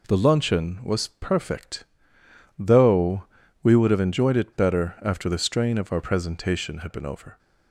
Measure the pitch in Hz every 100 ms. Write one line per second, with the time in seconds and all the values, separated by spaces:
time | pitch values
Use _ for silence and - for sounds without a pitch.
0 | - 95 131 156 - 87 82 92 123 107
1 | - _ - 190 - - - - _ _
2 | _ _ _ - _ - 101 120 127 95
3 | 87 98 - _ _ _ 117 117 113 101
4 | 95 90 127 123 104 - 95 90 87 -
5 | 107 92 90 87 - 120 120 113 92 87
6 | - 92 85 82 98 90 - 78 82 -
7 | 71 - - - _ _ _